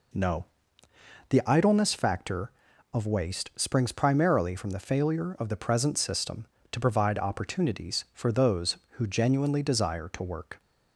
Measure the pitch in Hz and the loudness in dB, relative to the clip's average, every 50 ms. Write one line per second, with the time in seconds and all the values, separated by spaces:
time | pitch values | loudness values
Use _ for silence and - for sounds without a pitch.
0 | _ _ - 98 95 90 82 80 - _ _ _ _ _ _ _ - _ _ - | _ _ -4 -2 0 0 0 -2 -6 _ _ _ _ _ _ _ -20 _ _ -20
1 | - - - - - _ - 127 - - 135 160 180 208 208 208 208 - - - | -20 -20 -20 -20 -4 _ 2 2 4 6 4 6 6 6 4 4 2 0 0 0
2 | - 107 90 - - - 98 90 98 - _ _ _ _ _ _ _ _ - 120 | 0 0 0 0 -4 -4 -4 -4 -4 -8 _ _ _ _ _ _ _ _ -4 -4
3 | 107 107 104 98 80 90 95 - - - _ - - - - 135 127 113 - - | -2 0 0 0 -2 -2 -4 -8 -8 -10 _ -6 -4 0 2 0 0 0 -2 2
4 | - 143 139 143 160 185 156 110 85 90 92 95 - 101 95 101 - - 131 139 | 2 4 4 4 4 4 4 2 2 -2 -4 -6 -6 -6 -6 -8 -4 -2 -2 0
5 | 147 156 160 165 165 180 185 - - 104 104 - - - 117 120 127 147 - - | 0 0 -2 -2 -4 -6 -6 -6 -4 -6 -4 -4 0 0 2 2 2 0 0 -2
6 | - - - - - - 90 104 113 _ _ _ _ _ - 120 117 127 110 120 | -4 -2 -4 -4 -4 -6 -8 -10 -12 _ _ _ _ _ -6 0 0 2 2 4
7 | 104 104 104 95 95 98 98 - 101 - - 185 180 135 95 - 82 87 - - | 2 2 0 0 -2 -4 -4 -6 -8 -6 -2 0 0 0 0 -4 -8 -6 -6 -6
8 | - _ _ - - 120 110 127 131 123 98 85 87 - - - _ _ - - | -8 _ _ -2 -2 0 2 4 4 4 2 2 0 -2 -2 -4 _ _ -6 -6
9 | 120 101 - - 113 123 135 135 143 147 143 143 143 143 131 110 104 82 85 85 | -4 -2 0 2 2 4 2 2 2 0 0 0 0 0 2 2 0 0 -2 -4
10 | 80 87 - - 95 90 87 80 - _ - - _ _ _ _ _ _ _ | -8 -10 -8 -8 -6 -6 -6 -8 -8 _ -18 -20 _ _ _ _ _ _ _